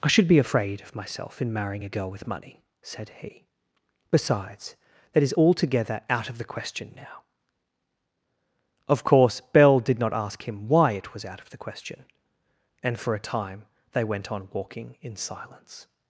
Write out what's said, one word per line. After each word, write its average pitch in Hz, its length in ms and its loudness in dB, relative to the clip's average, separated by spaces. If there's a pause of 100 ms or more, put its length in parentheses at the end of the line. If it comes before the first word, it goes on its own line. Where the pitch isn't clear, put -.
"I 151 60 2
should 175 200 4
be 170 100 8
afraid 101 420 0
of - 160 -20
myself - 460 -12
in 120 100 -4
marrying 101 320 -6
a 101 60 -10
girl 98 200 -6
with 98 200 -12
money," - 340 -12 (220)
said - 240 -14 (100)
he; - 300 -18 (640)
"besides, 101 640 -2 (360)
that 147 120 4
is 127 140 -2
altogether 131 720 2
out 117 180 -2
of 117 100 -10
the 117 60 -8
question - 540 -10
now." - 260 -20 (1600)
Of 143 160 2
course 127 360 6
Bell 143 400 8
did 117 180 0
not 113 140 -2
ask 104 340 -6
him 107 220 -10
why 147 240 4
it 98 220 -8
was 107 100 -12
out 92 160 -14
of - 100 -20
the - 140 -18
question, - 400 -14 (800)
and 117 160 -4
for 117 140 -2
a 104 120 -6
time 101 420 -8 (240)
they 120 120 0
went 101 260 -6
on 95 220 -8
walking 117 480 -10
in 107 160 -14
silence. - 720 -16 (220)